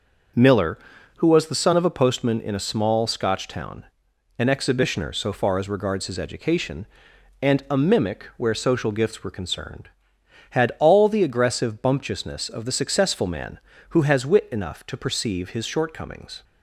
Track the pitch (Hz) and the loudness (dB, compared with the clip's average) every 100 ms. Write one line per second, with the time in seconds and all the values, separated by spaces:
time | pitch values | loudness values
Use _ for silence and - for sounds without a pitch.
0 | _ _ _ - 131 120 82 - - - | _ _ _ 6 8 8 4 -4 -16 -20
1 | - _ 165 160 156 - 185 175 175 - | -20 _ 4 4 4 0 2 2 2 2
2 | 127 - 120 113 104 98 - 110 107 113 | 2 2 -2 -2 -2 -6 -4 -2 0 0
3 | 113 - 98 95 - 90 57 50 - _ | -2 -2 -2 -2 -6 -10 -10 -14 -20 _
4 | _ _ _ - 120 135 - 127 120 - | _ _ _ -2 0 0 0 0 0 -2
5 | 73 - 107 95 104 92 98 101 101 98 | -6 -4 -6 -2 0 0 -2 -4 -4 -4
6 | - 90 80 - - 170 - 73 107 _ | -6 -8 -8 -6 -2 -2 -4 -10 -12 _
7 | - _ _ _ 139 139 - 139 156 220 | -20 _ _ _ 0 0 0 0 2 2
8 | 98 - - - 117 107 135 123 117 104 | 0 -6 -14 -4 -2 0 0 0 -2 -2
9 | 113 - 98 - 90 - - - - _ | -2 -4 -12 -10 -8 -8 -10 -16 -18 _
10 | _ _ _ - _ 127 120 - 156 202 | _ _ _ -20 _ 0 0 4 6 8
11 | 214 214 165 120 123 - 123 107 127 139 | 6 4 0 2 0 0 -4 -2 0 0
12 | - 98 - 71 - 117 113 - 139 - | -2 -8 -8 -10 -10 -8 -6 -4 -2 0
13 | 190 - 95 76 58 - _ - - 170 | 0 0 -4 -4 -8 -14 _ -20 -2 0
14 | 147 139 131 208 - 113 87 - - - | 4 2 4 2 2 -6 -6 -10 -14 -8
15 | - - 117 92 90 117 110 160 160 - | -6 -4 -4 -4 -6 -8 -4 -4 -4 -8
16 | 85 50 - - _ _ | -14 -14 -18 -20 _ _